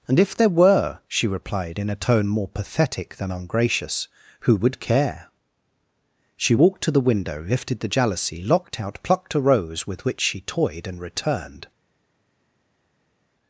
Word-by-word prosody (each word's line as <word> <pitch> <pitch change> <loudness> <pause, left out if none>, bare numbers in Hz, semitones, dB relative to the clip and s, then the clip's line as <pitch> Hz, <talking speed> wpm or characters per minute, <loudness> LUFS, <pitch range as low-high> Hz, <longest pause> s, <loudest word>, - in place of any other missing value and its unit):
And 130 - +4
if 195 0 +3
there 225 -2 +5
were,' 185 +2 +5
she 115 - +1
replied, 95 -3 -5
in 100 0 -3
a 105 - -3
tone 105 0 +2
more 105 -1 -1
pathetic 115 +9 -3
than 95 -2 -5
ungracious, 95 +6 -1 0.3
who - - +4
would - - 0
care?' - - 0 1.1
She 120 - +3
walked 180 +10 +5
to 160 - +1
the 140 -4 +2
window, 95 -10 0
lifted 125 +6 -3
the - - -4
jalousie, 95 -9 0
locked 170 - 0
out, 100 -2 -8
plucked 185 -1 0
a 150 - +3
rose 105 -13 +2
with 95 -4 -9
which - - -2
she - - +1
toyed, 85 +4 -3
and 90 -1 -10
returned. 90 - -5
110 Hz, 155 wpm, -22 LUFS, 95-140 Hz, 1.1 s, there